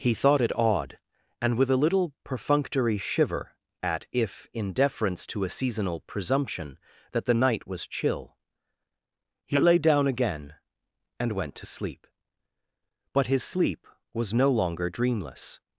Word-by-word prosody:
He 120 -2 +2
thought 140 +2 +5
it 120 - +2
odd, 105 - +1 0.4
and 120 -1 +1
with 135 +1 +3
a 130 - +5
little 165 +4 +2
perfunctory 130 -2 0
shiver, 95 - -1 0.3
at - - -2
if 115 -5 -2
in 105 -4 -3
deference 110 -6 +1
to 100 - -4
a 95 - 0
seasonal 105 -10 -1
presumption 100 - -3 0.3
that - - -2
the 120 - +4
night 120 -1 +2
was 90 -2 -2
chill, - - -3 1.1
he 140 - +1
lay 175 +3 +7
down 150 -4 +4
again 90 - -2 0.6
and 120 -2 -1
went 95 -8 -4
to - - -8
sleep. - - -4 1.1
But 140 -1 +3
his 130 -1 +2
sleep - - 0 0.3
was 115 -2 -2
no 135 +3 +5
longer 90 -7 0
dreamless. 120 -2 -3
120 Hz, 145 wpm, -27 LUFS, 95-135 Hz, 1.1 s, lay